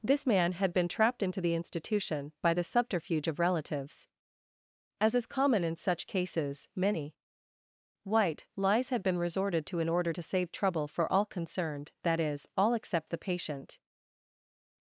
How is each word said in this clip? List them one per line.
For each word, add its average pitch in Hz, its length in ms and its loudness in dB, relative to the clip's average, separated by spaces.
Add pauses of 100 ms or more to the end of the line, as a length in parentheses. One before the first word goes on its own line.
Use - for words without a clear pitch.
This 269 220 2
man 185 280 4
had 180 200 0
been 175 140 2
trapped - 340 0
into 185 200 0
the 170 120 2
institution 165 880 -2
by 170 140 2
the 175 80 2
subterfuge - 640 0
of 151 100 -2
relatives. 165 720 -2 (920)
As 220 140 4
is 240 140 2
common 262 360 2
in 165 120 0
such - 320 -2
cases, 165 680 -2
many 180 420 -2 (840)
"white" 196 520 0
lies 196 340 2
had 226 140 -2
been 185 160 2
resorted 175 480 0
to 175 100 -4
in 165 100 0
order 170 240 0
to 165 140 -4
save 180 300 -2
trouble 165 340 0
for - 240 -2
all 202 140 4
concerned 160 680 -4 (120)
that 165 180 2
is, 147 260 -2 (100)
all 220 180 2
except - 360 -4
the 165 80 -2
patient. 147 640 -6 (1120)